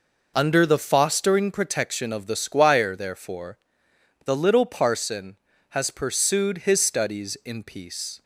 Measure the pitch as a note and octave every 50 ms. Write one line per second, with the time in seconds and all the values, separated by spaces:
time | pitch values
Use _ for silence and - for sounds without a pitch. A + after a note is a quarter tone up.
0 | _ _ _ _ _ _ _ C3 C#3+ D#3 D#3 E3 E3+ D3+ D3+ C#3 - - - C#3
1 | C#3+ D#3 - - - G3 F#3+ G3 G3+ G3+ - - G3 - - D3 B2 - - -
2 | B2+ A2+ A2 G#2+ G2 G#2 A2 - - - - C#3 D3+ D3+ D3 B2 A2 G2 F#2 F#2
3 | G2 F#2+ F2+ - - - F#2+ F2 F2 F2 G#2 _ _ _ _ _ _ _ _ _
4 | _ _ _ _ _ - C3+ C#3+ E3 G3 G#3+ B3 B3 A#3+ - - C#3 A#2+ A2+ -
5 | - - A2 G2+ F#2+ F#2+ G2 _ _ _ _ _ _ _ - C#3 C3+ - - -
6 | D3 B2+ - - - - G3+ G3+ G3 G3+ G3 F3 - G3+ G3 F#3+ - - - A#2+
7 | A2 G#2 G#2+ G#2 G2+ G2 - - _ A#2+ A#2 A2+ G2+ - - G2 F2+ F2 - -
8 | - - - - _